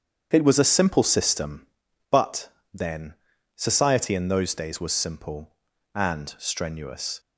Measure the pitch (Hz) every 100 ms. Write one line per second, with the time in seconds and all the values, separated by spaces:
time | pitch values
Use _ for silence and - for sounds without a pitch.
0 | _ _ _ 160 147 135 135 - 190 139
1 | 117 104 - - 73 73 _ _ _ _
2 | _ 139 - - - _ _ 95 85 80
3 | 80 - _ _ _ - - - 143 131
4 | - 95 90 95 92 - 80 80 85 -
5 | 87 78 - 76 78 _ _ _ _ 104
6 | 95 78 73 - - - 82 80 71 62
7 | - - _